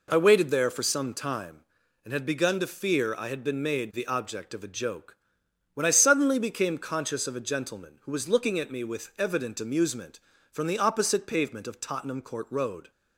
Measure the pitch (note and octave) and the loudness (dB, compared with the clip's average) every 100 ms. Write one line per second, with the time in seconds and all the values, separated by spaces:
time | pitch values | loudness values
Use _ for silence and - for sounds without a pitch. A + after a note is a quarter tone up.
0 | - E3 F#3+ G#3+ D3+ C#3 B2+ - - D3 | 2 6 8 8 6 2 2 0 -2 0
1 | C3 G#2+ C#3+ B2 F2+ D2+ _ _ _ _ | -4 -4 -4 -4 -6 -14 _ _ _ _
2 | A2 C#3+ C3+ D3 F3 F#3+ F3+ - G3 D#3+ | -6 -4 -2 2 2 2 -4 -4 2 2
3 | A2+ A2 A#2 C3+ B2+ C#3 D3+ C#3+ A2+ A#2 | 2 -2 -6 -4 -4 -2 -2 -2 -2 -6
4 | B2 B2+ G#2 G#2 F2+ G#2+ G2+ F#2 A#2+ F2 | -4 -4 -4 -10 -10 -12 -10 -6 -4 -6
5 | - _ _ _ _ _ _ - E3 - | -14 _ _ _ _ _ _ 0 4 6
6 | C4+ C#4 C#4 C4 A3 - F#3 D#3+ - D#3+ | 8 8 6 4 0 0 0 0 -4 -4
7 | D3 C#3+ - B2 A#2 C#3 B2+ G2+ D#2+ D2 | -2 -4 -4 -6 -4 -4 -4 -10 -14 -16
8 | - C#3+ C#3+ A#3 A#3 F3+ C#3+ B2+ A#2 A2+ | -6 -6 2 2 2 -2 -4 -6 -6 -6
9 | - - G3 F3 A#2+ G#2+ A2+ D3 E3 A#2+ | -8 -4 -2 -2 -4 -6 -2 0 0 -2
10 | E2 - _ _ _ - D#3+ G#3 G#3 A3 | -12 -18 _ _ _ -6 -4 2 0 2
11 | G#3 G3+ - F3+ C#3+ A2 A2 G#2+ - C#3 | 0 0 0 -2 -2 -4 -10 -10 -8 -6
12 | C#3 C3 - A#2 - C3 B2+ F2+ - _ | -6 -8 -8 -10 -6 -2 -4 -6 -16 _
13 | _ | _